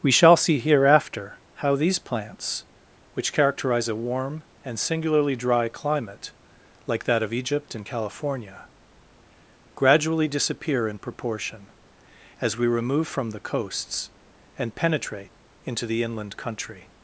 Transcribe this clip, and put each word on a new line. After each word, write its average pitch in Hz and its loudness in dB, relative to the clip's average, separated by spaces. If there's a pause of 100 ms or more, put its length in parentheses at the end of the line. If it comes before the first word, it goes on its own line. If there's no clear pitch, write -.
We 139 4
shall 170 10
see 156 0
hereafter 139 4 (140)
how 139 0
these 165 0
plants, - -8 (480)
which - -4
characterize 131 2
a 110 -2
warm 131 -4 (220)
and 117 -6
singularly 156 2
dry 120 2
climate, 117 -4 (540)
like 117 -2
that 117 2
of 107 -2
Egypt 127 -4
and 107 -8
California, 113 -6 (1080)
gradually 156 4
disappear 135 -2
in 104 -6
proportion 110 -8 (720)
as 113 -2
we 120 2
remove 123 0
from 117 -4
the 104 -10
coasts, - -6 (480)
and 117 -4
penetrate 139 -2 (340)
into 120 -6
the 113 -2
inland 110 -6
country. 107 -10 (140)